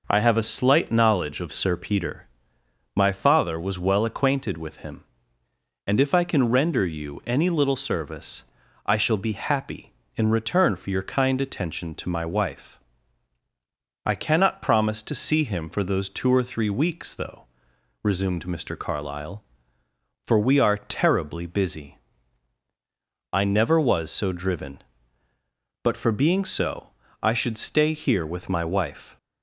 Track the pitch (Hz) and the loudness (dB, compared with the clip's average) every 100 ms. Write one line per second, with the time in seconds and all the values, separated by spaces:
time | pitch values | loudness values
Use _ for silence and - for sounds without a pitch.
0 | - 104 117 110 110 - 127 151 - 117 | 0 2 4 2 0 2 4 4 2 4
1 | 113 98 76 - 85 - 95 87 - 101 | 4 4 -2 -6 -6 -2 -2 -2 0 -2
2 | 78 - - _ _ _ _ _ _ - | -2 -8 -18 _ _ _ _ _ _ 0
3 | 98 95 139 156 85 82 92 90 90 98 | 0 2 4 4 2 -4 -4 -2 2 2
4 | 113 - 135 139 113 82 78 - 76 76 | 0 0 0 0 -4 -6 -8 -10 -12 -12
5 | _ _ _ _ _ _ _ _ - 104 | _ _ _ _ _ _ _ _ 0 2
6 | 139 180 175 151 120 123 160 139 92 78 | 4 2 2 2 4 4 2 0 0 -2
7 | 73 73 - 127 180 165 139 135 - 87 | -8 -8 -2 0 2 2 0 0 -2 -2
8 | 71 78 - - - _ _ _ - 110 | -2 -8 -10 -12 -14 _ _ _ -2 0
9 | - 107 110 104 - 139 - 90 - _ | 2 0 -2 -4 -2 -2 -2 -14 -14 _
10 | _ - 110 113 - 180 165 90 - 95 | _ 0 2 2 0 2 2 0 -2 -4
11 | 92 - 131 131 135 - 87 - 85 78 | -2 0 0 0 -4 -4 -6 -4 -8 -6
12 | - 85 82 98 90 67 - - _ _ | -4 -4 -2 -2 -2 -6 -20 -20 _ _
13 | _ _ _ _ _ _ _ _ _ _ | _ _ _ _ _ _ _ _ _ _
14 | - 104 - 160 190 - - 113 107 107 | -4 -4 0 2 2 0 0 2 2 -2
15 | - 139 - 156 131 95 80 104 95 98 | -6 -6 0 0 0 -4 -4 -4 -2 -2
16 | 98 - 127 127 120 - 107 101 170 - | -2 -2 2 2 0 -2 -2 0 -2 -4
17 | - - - - _ _ _ _ _ _ | -10 -8 -10 -10 _ _ _ _ _ _
18 | 104 90 95 87 87 85 - 85 - 76 | -2 0 0 -2 -4 -6 -6 -6 -4 -4
19 | 73 73 76 104 _ _ _ _ _ _ | -4 -8 -8 -10 _ _ _ _ _ _
20 | _ _ - 110 113 139 110 104 - - | _ _ 0 2 4 4 4 2 -4 0
21 | 175 110 76 85 87 101 92 80 71 - | 2 2 -2 -8 -4 0 0 -2 -14 -20
22 | _ _ _ _ _ _ _ _ _ _ | _ _ _ _ _ _ _ _ _ _
23 | _ _ _ 95 101 101 117 160 139 90 | _ _ _ 0 2 2 4 4 4 2
24 | 80 - 98 90 92 85 69 69 _ _ | 0 -2 -2 0 -2 -2 -6 -12 _ _
25 | _ _ _ _ _ _ _ _ 117 - | _ _ _ _ _ _ _ _ -4 0
26 | 123 104 151 190 185 - 80 - - _ | -2 2 2 2 -2 -2 -2 -4 -14 _
27 | _ _ 107 117 127 110 - - 151 156 | _ _ -2 0 -2 -2 0 2 0 0
28 | - 101 78 90 - 90 85 95 78 - | 0 0 0 -6 -2 -2 0 -2 -2 -8
29 | - - _ _ | -20 -20 _ _